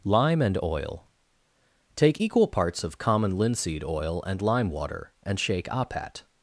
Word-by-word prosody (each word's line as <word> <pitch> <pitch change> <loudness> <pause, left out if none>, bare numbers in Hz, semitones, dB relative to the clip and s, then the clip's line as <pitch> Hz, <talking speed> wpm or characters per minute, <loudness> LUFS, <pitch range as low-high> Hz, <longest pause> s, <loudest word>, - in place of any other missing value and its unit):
Lime 125 +11 +4
and 100 -7 +2
Oil. - - -5 0.9
Take 155 +7 +5
equal 220 0 +5
parts 85 - -1
of 80 -3 -8
common 105 -4 +2
linseed 105 -8 0
oil 80 +2 -4
and 95 +1 -5
lime 110 -1 +2
water 75 -1 -7
and 100 0 -3
shake 90 -1 -1
apat. - - -5
100 Hz, 150 wpm, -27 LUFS, 85-115 Hz, 0.9 s, Take